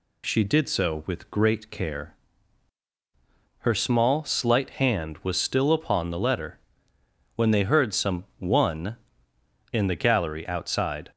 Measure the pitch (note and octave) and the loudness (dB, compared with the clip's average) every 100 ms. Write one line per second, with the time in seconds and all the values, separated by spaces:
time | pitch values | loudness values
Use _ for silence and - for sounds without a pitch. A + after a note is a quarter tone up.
0 | _ _ - - G#2 D3+ D3+ - F2+ D#2 | _ _ -2 0 2 2 0 -2 0 -2
1 | D#2 E2+ - G#2 A2 A2+ - - E2+ D2 | -4 -6 -4 2 2 2 -6 -6 -4 -4
2 | D2 _ _ _ _ _ _ _ _ _ | -10 _ _ _ _ _ _ _ _ _
3 | _ _ _ _ _ _ B2 G#2+ - A#2 | _ _ _ _ _ _ -2 0 0 2
4 | A#2+ D3+ D3+ - A#2+ B2 - - C3+ G2 | 2 2 -2 -2 2 2 0 -2 0 0
5 | D#2 D2+ F#2+ F2 - C3 C#3 D#3+ - G2 | -4 -6 -4 -4 -2 0 2 0 2 0
6 | E2+ E2+ A#2+ A2 D#2 - _ _ _ _ | 0 -2 -2 -2 -6 -12 _ _ _ _
7 | _ _ _ - A2+ G#2+ G2 D3+ B2 - | _ _ _ 0 2 4 4 2 2 -2
8 | G2+ F2+ - _ F2+ C#3 G#2+ D#2 F2+ A#2 | -2 -4 -8 _ 0 2 2 -2 -6 -8
9 | _ _ _ _ _ _ _ A2+ G2 E2+ | _ _ _ _ _ _ _ 0 0 2
10 | A#2+ A2 E2 D#2 - F2 - - F2 D2+ | 2 2 0 -4 -4 -6 -4 -2 -2 -4
11 | D2+ | -10